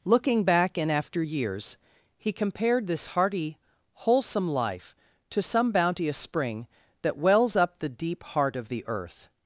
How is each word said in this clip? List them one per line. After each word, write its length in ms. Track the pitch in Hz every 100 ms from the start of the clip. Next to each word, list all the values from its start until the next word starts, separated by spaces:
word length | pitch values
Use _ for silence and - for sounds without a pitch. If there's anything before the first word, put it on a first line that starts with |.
Looking 400 | - 240 254 233
back 360 | 180 175 185 -
in 120 | 160
after 320 | 147 - 180
years, 560 | 156 151 113 95 - - _ _ _ _
he 160 | 220
compared 540 | - 202 - 233 247 196
this 200 | 165 -
hearty, 520 | 180 190 190 156 156 _ _ _
wholesome 560 | _ - 254 247 214 180
life 460 | 143 113 92 - _ _ _ _
to 120 | 208
some 300 | - 233 240
bounteous 440 | 196 175 180 156 143
spring 520 | - 165 127 107 120 _ _ _
that 140 | 160 139
wells 400 | 175 208 240
up 240 | 190 175 _
the 100 | 147
deep 340 | 123 165 170
heart 320 | - 151 139
of 140 | 123 113
the 160 | 120 -
earth. 420 | 107 87 - - _